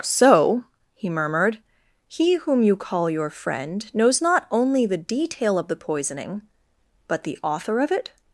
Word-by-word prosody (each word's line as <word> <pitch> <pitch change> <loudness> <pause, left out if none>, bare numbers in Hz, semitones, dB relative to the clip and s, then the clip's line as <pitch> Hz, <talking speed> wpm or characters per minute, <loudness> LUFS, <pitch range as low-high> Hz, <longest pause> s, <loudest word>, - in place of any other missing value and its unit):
"So," 250 -2 +6 0.3
he 200 - -7
murmured, 165 +7 0 0.5
"he 350 +2 +2
whom 275 -8 +1
you 200 -2 +5
call 175 -3 -3
your 155 -1 -3
friend 175 +9 -7
knows 245 +6 +4
not 350 +1 +2
only 250 +3 +2
the 190 -4 -2
detail 225 - -2
of 170 - -4
the 165 - -3
poisoning, 145 +6 -6 0.7
but - - -3
the - - -7
author 180 +10 -2
of 290 +5 0
it?" 465 +5 -2
215 Hz, 160 wpm, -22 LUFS, 165-260 Hz, 0.7 s, So